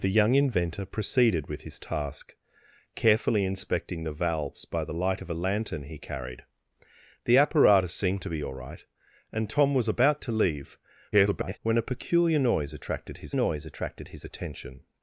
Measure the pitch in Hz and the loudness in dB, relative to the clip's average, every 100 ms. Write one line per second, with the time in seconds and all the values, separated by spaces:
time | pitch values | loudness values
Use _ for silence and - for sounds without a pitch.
0 | 98 101 107 135 143 95 85 92 95 - | 4 4 4 4 4 2 0 -4 -6 -4
1 | - - 120 85 76 73 - - - 80 | -2 2 4 2 -2 -8 -8 -12 -6 -4
2 | 71 - - _ _ _ _ _ _ - | -4 -8 -16 _ _ _ _ _ _ 0
3 | 113 110 - 110 95 95 - 87 - 85 | 4 4 2 2 0 -2 -2 -2 -2 -4
4 | 80 76 85 80 73 - - 82 78 80 | -4 -2 0 0 -4 -8 -6 -4 -2 -2
5 | 92 92 85 82 92 104 110 80 71 78 | -2 -2 -4 -2 0 0 -2 -6 -6 -10
6 | - 69 64 60 - _ _ _ _ _ | -6 -6 -6 -10 -16 _ _ _ _ _
7 | - _ - 123 147 156 110 101 90 - | -20 _ 2 4 4 4 6 6 4 -2
8 | 92 95 92 80 71 65 64 80 _ _ | 0 0 -2 -4 -4 -6 -8 -10 _ _
9 | _ _ _ 110 110 - 143 139 110 90 | _ _ _ -4 0 2 4 2 0 2
10 | 135 147 - 110 98 73 73 - _ _ | 2 2 -4 2 2 0 -10 -18 _ _
11 | _ 104 101 87 95 - 113 113 - 123 | _ 4 4 0 -4 -4 0 0 0 -8
12 | - 170 170 156 131 90 71 73 - 76 | 0 2 4 2 2 2 0 -6 -4 -4
13 | - 73 73 135 107 76 73 - 78 - | -4 -10 -4 0 0 0 -6 -6 -6 -6
14 | 76 78 - - 85 73 67 65 _ _ | -12 -10 -10 -6 -6 -6 -12 -14 _ _